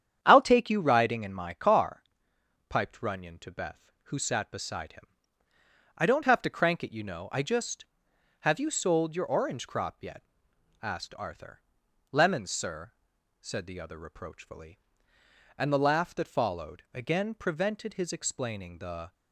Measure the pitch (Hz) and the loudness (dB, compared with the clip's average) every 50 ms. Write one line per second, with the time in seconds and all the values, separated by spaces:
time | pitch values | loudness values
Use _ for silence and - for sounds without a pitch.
0 | _ _ _ _ _ - 214 277 - - 247 247 233 - 214 214 165 139 123 117 | _ _ _ _ _ 10 10 10 10 8 6 6 6 0 -2 0 4 4 6 6
1 | 117 107 117 113 107 98 95 95 87 87 85 _ - 208 220 165 92 - - - | 6 4 0 -4 -6 -8 -8 -8 -8 -8 -8 _ 4 6 6 6 4 2 -4 -14
2 | _ _ _ _ _ _ _ _ _ _ _ _ _ _ - 123 104 - - - | _ _ _ _ _ _ _ _ _ _ _ _ _ _ -2 -2 -2 -2 -8 -6
3 | - 107 98 95 90 85 82 85 - 95 87 - 90 82 - _ _ _ _ _ | -6 -6 -6 -6 -10 -14 -16 -16 -18 -14 -10 -8 -8 -8 -10 _ _ _ _ _
4 | _ - 143 143 - - 127 110 101 _ - 98 - - 104 87 80 78 - - | _ -8 -6 -6 -4 -2 -2 -2 -4 _ -8 -10 -8 -8 -8 -8 -10 -10 -16 -20
5 | - _ _ _ _ _ _ _ _ _ _ _ _ _ _ _ _ _ _ - | -20 _ _ _ _ _ _ _ _ _ _ _ _ _ _ _ _ _ _ -2
6 | 160 185 254 302 302 254 240 - - 151 - - 175 170 170 - - - 110 110 | 2 2 2 4 6 4 4 4 2 -6 0 2 2 2 2 0 -6 -10 -8 -10
7 | 110 101 87 82 92 101 - 131 143 - 233 240 233 - - _ - _ _ _ | -8 -8 -8 -10 -10 -6 -4 -4 -2 0 -2 -2 -2 -4 -10 _ -14 _ _ _
8 | _ _ _ _ _ _ _ _ - 156 156 - 277 311 - - - 190 170 160 | _ _ _ _ _ _ _ _ 0 0 0 2 -2 -4 -4 0 2 2 4 4
9 | 160 160 156 175 165 - 131 180 247 320 - 120 - - - 117 90 85 - _ | 2 0 -4 -6 -4 -2 0 -2 0 -2 -6 -8 -10 -6 -4 -4 -4 -4 -6 _
10 | - 90 78 - _ _ _ _ _ _ _ _ _ _ _ _ - 107 92 85 | -10 -10 -10 -12 _ _ _ _ _ _ _ _ _ _ _ _ -8 -8 -6 -6
11 | - - - - 101 90 - - - - - _ _ _ _ _ _ _ _ _ | -10 -14 -12 -10 -10 -10 -10 -12 -18 -18 -18 _ _ _ _ _ _ _ _ _
12 | _ _ - 139 165 190 190 131 98 - - - - 92 80 76 82 107 _ _ | _ _ 4 4 6 6 4 -2 -4 -6 -8 -6 -6 -6 -8 -8 -12 -16 _ _
13 | _ _ _ _ _ _ _ _ _ - - 107 87 90 90 90 80 78 85 80 | _ _ _ _ _ _ _ _ _ -8 -8 -8 -8 -8 -10 -10 -10 -12 -12 -14
14 | 82 80 _ - 92 80 - - - _ - - 80 82 95 _ _ _ _ _ | -14 -16 _ -12 -14 -12 -12 -16 -18 _ -16 -16 -16 -18 -20 _ _ _ _ _
15 | _ _ _ _ _ _ _ _ _ _ _ - 139 143 143 139 143 143 151 160 | _ _ _ _ _ _ _ _ _ _ _ -4 0 2 2 4 4 4 4 2
16 | 175 - - - 160 - - 143 120 104 87 85 80 78 78 - - _ - 127 | 0 -2 -4 -6 -6 -2 0 0 0 0 -2 -4 -8 -12 -12 -18 -20 _ -14 -10
17 | 117 - 160 185 202 220 220 _ - 190 160 151 185 214 214 - - 220 - - | -4 -2 -2 -2 -2 -4 -6 _ -4 -4 -2 0 -2 -4 -4 -6 -10 -10 -6 -6
18 | 180 170 - - - - - - 127 117 110 101 92 87 87 82 90 87 85 82 | -6 -6 -6 -6 -6 -8 -4 -4 -6 -6 -6 -8 -10 -14 -14 -12 -10 -8 -8 -8
19 | 82 87 _ _ _ _ | -10 -12 _ _ _ _